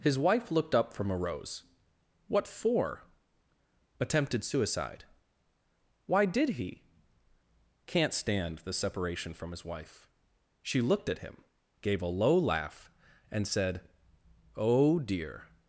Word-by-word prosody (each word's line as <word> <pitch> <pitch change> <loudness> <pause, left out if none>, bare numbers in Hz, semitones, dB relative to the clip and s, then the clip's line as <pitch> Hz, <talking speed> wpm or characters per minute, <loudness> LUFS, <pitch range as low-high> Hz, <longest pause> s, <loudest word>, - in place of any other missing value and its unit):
His 145 -3 +3
wife 200 - +3
looked 160 -1 +1
up 115 - +4
from 100 -1 -3
a 90 - -1
rose. 90 -1 -5 0.6
"What 205 0 +2
for?" 220 +3 0 1.0
"Attempted 140 -8 +1
suicide." - - -1 1.0
"Why 195 +3 +5
did 245 - +3
he?" - - -6 1.0
"Can't 165 -4 +2
stand 85 -7 -1
the 95 +3 -8
separation 90 -3 -3
from 80 +1 -10
his 85 0 -11
wife." 85 -2 -12 0.5
She - - 0
looked - - +2
at - - -1
him, - - -14 0.4
gave 100 -2 0
a 90 +1 -3
low 160 - +6
laugh, 80 - -1 0.4
and 105 -2 -2
said: 95 -3 -1 0.7
"Oh 135 +9 +5
dear!" 95 - -5
105 Hz, 125 wpm, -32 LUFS, -, 1.0 s, low